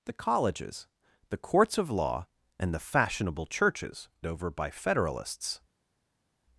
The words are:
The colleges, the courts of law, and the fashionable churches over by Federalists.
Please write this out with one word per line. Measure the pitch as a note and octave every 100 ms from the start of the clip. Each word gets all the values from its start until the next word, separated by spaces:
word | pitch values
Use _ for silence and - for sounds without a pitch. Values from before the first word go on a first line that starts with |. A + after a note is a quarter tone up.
The | -
colleges, | - - A3+ A#2 - B1+ - - _ _ _ _
the | G2+
courts | - F3+ A3 -
of | E3+
law, | G2+ C#2+ B1 F2 _ _ -
and | F2+
the | D#2+
fashionable | - C#3+ - - F#2 D#2
churches | D#2 - G3+ - - - - _
over | E2 D#2+ F2
by | D#2 D2+
Federalists. | - F#3+ E3 E2 B1+ - - - - _ _ _ _ _ _ _ _ _